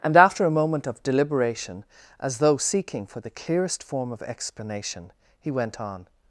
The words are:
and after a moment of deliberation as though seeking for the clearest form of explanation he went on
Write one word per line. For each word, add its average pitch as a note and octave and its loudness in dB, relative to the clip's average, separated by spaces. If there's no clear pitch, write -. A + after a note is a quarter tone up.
and D#3 6
after F#3+ 8
a D#3+ 2
moment D#3 0
of A#2+ -10
deliberation B2+ 0
as C3 -6
though D3 6
seeking C3+ -4
for - -14
the A2+ -14
clearest F3 -4
form B2+ -6
of A2+ -12
explanation G#2 -10
he D#3 -6
went A#2+ -4
on G2 -10